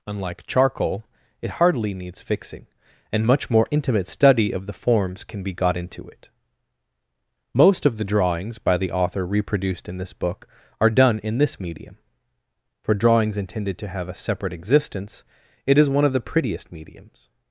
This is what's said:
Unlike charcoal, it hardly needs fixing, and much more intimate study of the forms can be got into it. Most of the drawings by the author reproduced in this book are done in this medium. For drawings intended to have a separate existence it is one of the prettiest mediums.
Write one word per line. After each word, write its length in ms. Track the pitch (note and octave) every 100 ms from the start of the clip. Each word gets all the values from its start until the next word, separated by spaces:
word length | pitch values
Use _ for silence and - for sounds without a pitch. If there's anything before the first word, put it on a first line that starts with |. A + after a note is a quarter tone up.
| -
Unlike 400 | G#2 F#2 - -
charcoal, 560 | C3 C3 - E2+ F#2+ - _ _ _
it 100 | G2
hardly 420 | - F3+ C#3+ G#2+
needs 280 | F#2+ F2+ -
fixing, 460 | - G#2+ - - - _ _ _ _
and 140 | A2
much 240 | A2 C#3+ -
more 180 | A#2 -
intimate 360 | D3+ C#3 G#2+ F2+
study 440 | - C#3 B2 G#2+
of 140 | F#2+
the 80 | G2
forms 500 | - - A2+ F#2+ F#2
can 200 | - G2+
be 100 | F#2+
got 240 | F2+ F2+ F2+
into 300 | F2 - -
it. 220 | - _ _ _ _ _ _ _ _ _ _ _ _ _
Most 320 | A#2 E3+ F#3+
of 120 | C#3+ G#2+
the 80 |
drawings 520 | G2+ G#2 F#2 E2+ G#2 A2
by 200 | - F2+
the 140 | F#2
author 340 | F2+ F2+ G2
reproduced 640 | F2+ G#2 G2+ G2 F#2+ F#2 -
in 80 | F#2
this 160 | F#2
book 340 | - F2+ - - _ _ _
are 100 | A2
done 300 | A2 C3 G#2+
in 180 | A2 A2+
this 220 | C#3+ -
medium. 380 | F2 - - - _ _ _ _ _ _ _ _
For 120 | -
drawings 440 | G#2 A#2 A#2 G#2+ G2+
intended 400 | F#2+ A2+ G2+ F#2
to 80 | F#2+
have 220 | F#2 F2+
a 60 |
separate 380 | F2 - G2+ F#2+
existence 720 | E2+ F#2+ D3 - G2 G2+ - _ _ _ _ -
it 100 | C#3
is 140 | D3
one 140 | C#3
of 80 | C#3+
the 80 | C3
prettiest 500 | - E3 C3 E2+ -
mediums. 580 | D#2+ D#2 - - _ _ _ _